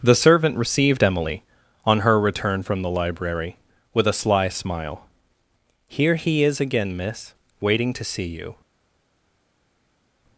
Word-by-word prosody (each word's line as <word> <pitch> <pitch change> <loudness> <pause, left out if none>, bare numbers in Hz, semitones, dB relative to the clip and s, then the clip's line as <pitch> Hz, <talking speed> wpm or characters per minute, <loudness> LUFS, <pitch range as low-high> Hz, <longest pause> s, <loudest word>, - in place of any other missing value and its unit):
The 120 0 +7
servant 160 +2 +5
received 130 +2 +2
Emily, 85 -6 0 0.4
on 110 -1 +4
her 110 0 +4
return 100 -1 -1
from 95 0 -4
the 90 - -4
library, 85 -1 -4 0.4
with 110 -1 +2
a 105 - +3
sly 100 -3 +1
smile. 85 -5 -7 0.8
"Here 160 +4 +1
he 155 -2 0
is 145 -1 +1
again, 115 -10 -2
miss, 110 +6 -8 0.3
waiting 110 +5 +1
to 120 - -9
see 100 -2 -5
you." 85 -2 -11
105 Hz, 135 wpm, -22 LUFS, 90-125 Hz, 0.8 s, The